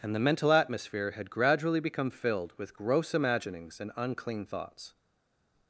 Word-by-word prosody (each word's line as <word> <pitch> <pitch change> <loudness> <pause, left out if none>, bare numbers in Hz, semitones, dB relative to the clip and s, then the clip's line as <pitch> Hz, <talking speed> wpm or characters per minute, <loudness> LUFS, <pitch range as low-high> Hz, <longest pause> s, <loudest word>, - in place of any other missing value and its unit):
And 105 0 -4
the - - -1
mental 150 +4 +4
atmosphere 115 -9 +2
had 105 -2 -10
gradually 155 +8 +3
become 150 -4 -2
filled 110 -9 -3
with 100 -1 -10
gross 135 +10 0
imaginings 105 - -1
and 105 +1 -8
unclean 120 -3 -5
thoughts. - - -10
120 Hz, 145 wpm, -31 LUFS, 105-150 Hz, -, mental